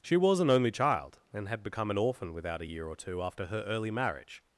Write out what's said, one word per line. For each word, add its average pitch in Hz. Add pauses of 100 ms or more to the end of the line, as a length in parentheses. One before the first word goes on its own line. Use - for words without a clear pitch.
She 175
was 185
an 170
only 127
child, 104 (120)
and 104
had 110
become 107
an 101
orphan 104
without 82
a 82
year 80
or 80
two 90
after 90
her 107
early 110
marriage. 107 (140)